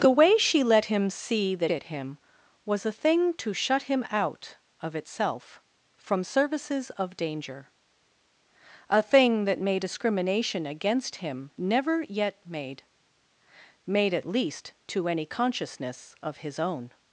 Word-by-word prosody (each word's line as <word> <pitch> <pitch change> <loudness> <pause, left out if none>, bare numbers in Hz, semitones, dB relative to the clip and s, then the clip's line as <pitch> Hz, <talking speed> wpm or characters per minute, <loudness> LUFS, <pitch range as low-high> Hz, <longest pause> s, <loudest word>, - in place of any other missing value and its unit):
The 265 +1 +7
way 375 +9 +9
she 350 - +5
let 220 -3 +6
him 200 -2 +1
see 200 -2 -1
that 175 -3 0
at 160 -5 -1
him 145 -3 -9 0.5
was 205 0 -1
a 220 - -1
thing 335 +8 +3
to 210 -3 -4
shut 270 +6 +1
him 265 -2 0
out, 210 - -2 0.3
of - - -6
itself, - - -5 0.3
from 195 -3 -2
services 280 +3 -1
of 185 0 -4
danger, 150 -4 -7 1.2
a 210 +1 +7
thing 230 -2 +6
that 195 0 0
made 190 -1 0
discrimination 190 -1 -1
against 200 - -2
him 140 -5 -8
never 270 - +1
yet 200 -4 -3
made 140 -6 -9 1.0
made 200 -1 +3
at - - -1
least 250 +1 -3
to 185 -3 -2
any 165 -2 -1
consciousness 160 - -4
of 155 -2 -7
his 150 -1 -8
own. 160 -8 -4
200 Hz, 145 wpm, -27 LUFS, 165-250 Hz, 1.2 s, way